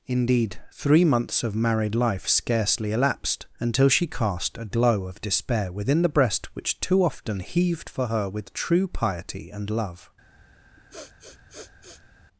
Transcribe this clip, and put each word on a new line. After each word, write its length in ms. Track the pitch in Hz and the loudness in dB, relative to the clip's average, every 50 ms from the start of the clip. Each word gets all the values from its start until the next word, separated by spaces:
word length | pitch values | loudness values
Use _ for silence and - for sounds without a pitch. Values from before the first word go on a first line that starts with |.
| _ | _
Indeed, 560 | - 127 127 123 117 127 120 117 101 - - - - - | -2 0 0 2 2 2 2 2 0 -4 -10 -10 -12 -16
three 320 | - - 139 147 160 180 | -4 4 6 6 6 6
months 380 | 165 131 120 120 113 - - - | 6 4 2 0 -2 -4 -4 -2
of 120 | 113 98 | -2 0
married 400 | 110 117 117 113 110 107 107 104 | 0 2 2 2 2 0 0 0
life 320 | 120 123 117 98 90 - | 2 2 2 0 -2 -2
scarcely 640 | - - - - - 117 113 107 - - - 107 104 | -2 -2 -2 0 0 0 2 2 0 0 -2 -2 -2
elapsed 540 | 107 117 135 139 - - - - - - - - - - | 0 2 0 0 0 -2 -4 -6 -6 -6 -8 -18 -8 -4
until 300 | 120 117 - - 135 139 | -4 -2 2 4 4 4
she 180 | - - 180 | 4 2 -2
cast 500 | - - - 117 104 92 87 - - _ | -2 -2 0 0 0 0 -2 -6 -6 _
a 80 | 117 117 | -8 -10
glow 400 | 101 113 117 123 123 113 101 95 | -2 0 2 4 4 4 2 -2
of 160 | 92 92 - | -6 -10 -8
despair 500 | - 107 - - - - 120 110 101 90 | -4 -4 -4 -4 -2 -2 0 0 0 -2
within 300 | 87 101 101 117 147 165 | -4 -4 0 0 2 2
the 80 | 175 165 | 2 2
breast 380 | - 156 131 110 - - - - - | 4 2 2 2 0 -4 -8 -8 -12
which 260 | - - - - _ | -8 -6 -6 -6 _
too 240 | - - 185 190 185 | 0 2 2 4 4
often 360 | 151 - - _ - 104 95 | 2 -2 -4 _ -6 -4 -4
heaved 500 | 90 - - 170 180 175 170 - - - | -6 0 0 2 2 2 0 -4 -6 -10
for 180 | - - 127 | -4 -4 -2
her 220 | 107 113 110 101 98 | 0 0 -2 -2 -2
with 240 | 95 107 101 - _ | -4 -6 -8 -8 _
true 340 | - - - 170 180 190 | -8 -2 2 2 2 2
piety 640 | 180 - - 120 104 90 85 - - - 95 - 85 | 0 -2 0 0 0 -2 -4 -8 -10 -10 -10 -10 -10
and 180 | - 101 104 98 | -8 -8 -4 -2
love. 420 | 107 113 110 92 87 87 - - _ _ _ _ _ - - _ - _ _ - - - _ _ - - - - - _ - - - - - - - - - - - - - - - - - - - - - _ _ | -2 -2 -2 -4 -8 -14 -20 -20 _ _ _ _ _ -20 -20 _ -20 _ _ -20 -20 -20 _ _ -20 -20 -20 -20 -20 _ -20 -20 -20 -20 -20 -20 -20 -20 -20 -20 -20 -20 -20 -20 -20 -20 -20 -20 -20 -20 -20 _ _